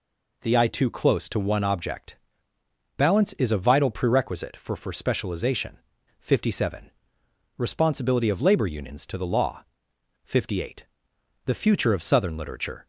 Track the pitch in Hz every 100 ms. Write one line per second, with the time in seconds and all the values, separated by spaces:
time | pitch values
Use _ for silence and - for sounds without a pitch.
0 | _ _ _ _ 117 120 117 - 131 -
1 | 143 95 - 110 98 104 101 95 82 65
2 | - - _ _ _ _ _ _ _ -
3 | 147 208 208 - 120 104 101 143 139 -
4 | 120 127 - 87 69 - - 98 98 -
5 | - 120 95 85 117 131 - - _ _
6 | _ _ - 135 117 - 92 - - _
7 | _ _ _ _ _ - 120 - 160 143
8 | 123 123 113 92 151 202 98 76 69 73
9 | - 92 90 107 80 - _ _ _ _
10 | _ _ _ 131 - 98 71 - _ _
11 | _ _ _ _ - 120 214 208 120 95
12 | - 135 92 80 76 60 - 64